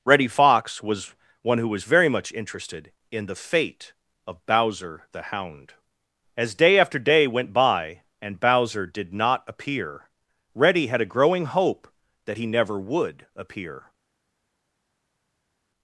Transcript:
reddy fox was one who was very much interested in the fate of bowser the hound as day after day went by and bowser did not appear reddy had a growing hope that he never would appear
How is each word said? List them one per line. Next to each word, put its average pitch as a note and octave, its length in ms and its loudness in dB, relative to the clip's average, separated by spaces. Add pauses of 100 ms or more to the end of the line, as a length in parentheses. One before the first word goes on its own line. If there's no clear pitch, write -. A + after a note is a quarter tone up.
reddy C#3 240 6
fox C3 540 4
was G#2 320 -4 (300)
one A#2 160 2
who A#2 80 -2
was G#2 160 -4
very D#3+ 260 4
much A2+ 220 -2
interested F2+ 600 -12 (200)
in G#2+ 160 -8
the F#2+ 80 -8
fate - 580 -4 (320)
of - 220 -14
bowser G2+ 640 0
the E2+ 120 -12
hound E2 500 -12 (600)
as A#2 200 -6
day F#3 240 6
after E3+ 180 2
day C#3+ 300 4
went A#2+ 260 -4
by F#2+ 480 2 (180)
and G2+ 200 -12
bowser A#2+ 480 0
did F2+ 260 -10
not A#2 340 -2
appear G#2+ 600 -10 (460)
reddy D#3+ 320 0
had A#2 140 -2
a G2 100 -4
growing E3 340 0
hope D3 420 -4 (380)
that G#2+ 140 -10
he A#2 80 -6
never A2 340 -2
would G2 460 -6 (100)
appear E2+ 540 -14 (1900)